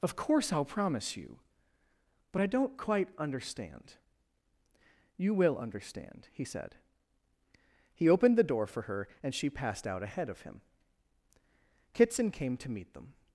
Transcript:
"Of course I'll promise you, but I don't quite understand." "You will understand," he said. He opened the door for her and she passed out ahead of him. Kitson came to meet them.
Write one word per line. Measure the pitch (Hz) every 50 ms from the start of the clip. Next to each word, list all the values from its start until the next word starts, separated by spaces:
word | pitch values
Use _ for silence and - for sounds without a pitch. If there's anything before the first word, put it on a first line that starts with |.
| -
"Of | 170 -
course | - - - 302 302 - -
I'll | 185 151 143
promise | 139 - 214 202 185 143 107 - - -
you, | - 76 - 57 - _ _ _ _ _ _ _ _ _ _ _ _ _ _ _ _ _ _
but | - 185
I | 196
don't | 202 - 254 269 254 269
quite | - - - 214 202 185 - - -
understand." | 151 147 135 127 - - - - 104 80 71 - - - - _ _ _ _ _ _ _ _ _ _ _ _ _ _ _ _ _ _ _ _ _ _ _ _
"You | - 180 202 214
will | 190 180 160 131 -
understand," | 120 113 104 101 - - - 95 73 - - - - -
he | _ -
said. | 135 - - - - - - - _ _ _ _ _ _ _ _ _ _ _ _ _ _ - _ _ _ _ _ _ _ _
He | _ 170 160
opened | 175 180 240 247 240
the | 226 214 -
door | 131 110 107
for | 101 - 117
her | 107 - 101 101 98 - - _
and | - 139 131
she | - - 143
passed | 143 - 135 117 95 - - 104
out | 92 92
ahead | 98 101 - 190 165 117
of | 95 -
him. | - - - - _ _ _ _ _ _ _ _ _ _ _ _ _ _ _ _ _ _ _ _ _ _ _ _ _ _ _
Kitson | - 233 233 - - 233 208
came | - - 147 127 127 123
to | - 131
meet | 117 101 87 _
them. | _ 67 - 135 - _ _ _